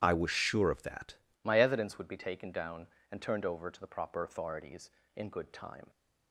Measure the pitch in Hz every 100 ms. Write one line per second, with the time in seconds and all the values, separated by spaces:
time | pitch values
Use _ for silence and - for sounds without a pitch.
0 | 87 85 85 - - 110 92 73 - -
1 | - - _ _ 110 110 131 127 104 -
2 | 92 95 95 92 95 87 82 82 82 _
3 | _ 101 - 107 95 85 87 - 98 -
4 | 80 85 85 - 82 78 78 87 - _
5 | _ - 107 90 76 - 82 - - _
6 | _ _ _